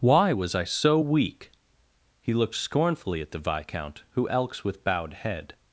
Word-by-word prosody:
"Why 160 +9 +7
was 90 - -2
I 90 - +1
so 150 - +4
weak!" 150 -1 +1 0.7
He 115 - -1
looked 115 -1 +1
scornfully 145 - 0
at 75 - -11
the 80 -2 -3
Viscount, 75 0 -9
who 125 -2 0
elks 125 0 -1
with 100 -1 -5
bowed 85 -4 0
head. - - -7
115 Hz, 170 wpm, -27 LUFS, -, 0.7 s, Why